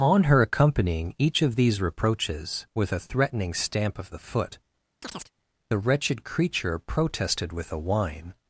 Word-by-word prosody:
On 190 Hz, +8 st, +6 dB
her 140 Hz, -5 st, +7 dB
accompanying 105 Hz, -, +2 dB
each 155 Hz, +4 st, +2 dB
of 140 Hz, -8 st, +2 dB
these 120 Hz, -6 st, +3 dB
reproaches 90 Hz, -3 st, -2 dB
with 105 Hz, -3 st, -1 dB
a 90 Hz, -, -3 dB
threatening 115 Hz, -2 st, -1 dB
stamp 105 Hz, +4 st, -1 dB
of 95 Hz, -1 st, -11 dB
the -, -, -12 dB
foot, -, -, -4 dB, 1.1 s
the 110 Hz, -, +1 dB
wretched 135 Hz, +6 st, 0 dB
creature 160 Hz, -, -1 dB
protested 155 Hz, -, -2 dB
with 85 Hz, -1 st, -8 dB
a 80 Hz, -, -5 dB
whine. 90 Hz, -1 st, -3 dB
105 Hz, 150 wpm, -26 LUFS, 85-135 Hz, 1.1 s, her